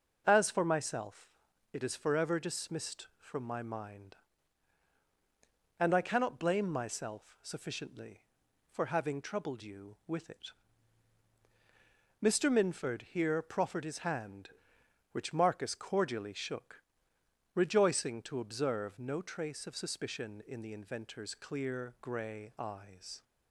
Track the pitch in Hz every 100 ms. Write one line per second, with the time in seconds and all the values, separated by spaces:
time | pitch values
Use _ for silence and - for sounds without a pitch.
0 | _ _ - 214 196 - 170 156 - 127
1 | 104 - - _ _ _ _ 143 127 -
2 | 156 151 160 165 170 - - 156 - -
3 | - _ - 139 120 117 117 110 104 101
4 | 98 - _ _ _ _ _ _ _ _
5 | _ _ _ _ _ _ _ _ 175 180
6 | 175 233 254 131 170 196 196 143 113 -
7 | 120 107 - - - 135 - - 147 -
8 | 113 101 _ _ _ _ _ - 147 165
9 | 147 139 - 208 156 120 104 98 101 104
10 | - 165 - - - - _ _ _ _
11 | _ _ _ _ _ _ _ _ _ _
12 | _ _ 214 - 294 240 190 165 139 117
13 | - 180 160 156 - - 185 175 156 143
14 | 175 139 107 98 95 - _ _ _ _
15 | _ - - 156 180 - 127 - - 196
16 | 165 117 104 98 - 127 _ - _ _
17 | _ _ _ _ _ - 175 208 196 -
18 | 139 117 - 135 107 110 143 110 104 101
19 | 123 151 185 - 156 139 - - 175 -
20 | 127 - 113 104 - 123 110 107 101 120
21 | 107 - 104 - - 143 135 127 123 -
22 | - 120 110 107 107 - 110 98 101 92
23 | - - _ _ _